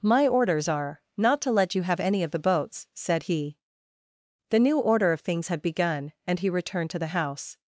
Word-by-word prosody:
"My 240 Hz, +7 st, +5 dB
orders 240 Hz, -, +2 dB
are, 145 Hz, -2 st, -3 dB
not 235 Hz, +7 st, +3 dB
to 260 Hz, -, 0 dB
let 195 Hz, -3 st, +2 dB
you 185 Hz, -, +1 dB
have 175 Hz, -1 st, 0 dB
any 195 Hz, -1 st, +1 dB
of 165 Hz, -, -4 dB
the 165 Hz, -, -2 dB
boats," 165 Hz, -2 st, -1 dB
said 165 Hz, -2 st, -1 dB
he. 150 Hz, -4 st, -4 dB, 0.9 s
The 220 Hz, -1 st, +4 dB
new 280 Hz, +4 st, +4 dB
order 220 Hz, -7 st, +4 dB
of 160 Hz, -, -1 dB
things 170 Hz, 0 st, -3 dB
had 170 Hz, -4 st, -3 dB
begun, 160 Hz, -4 st, -2 dB
and 180 Hz, 0 st, -1 dB
he 195 Hz, 0 st, 0 dB
returned 180 Hz, -2 st, -3 dB
to 175 Hz, -, -4 dB
the 165 Hz, -1 st, -4 dB
house. 155 Hz, -4 st, -4 dB
175 Hz, 210 wpm, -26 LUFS, 160-205 Hz, 0.9 s, My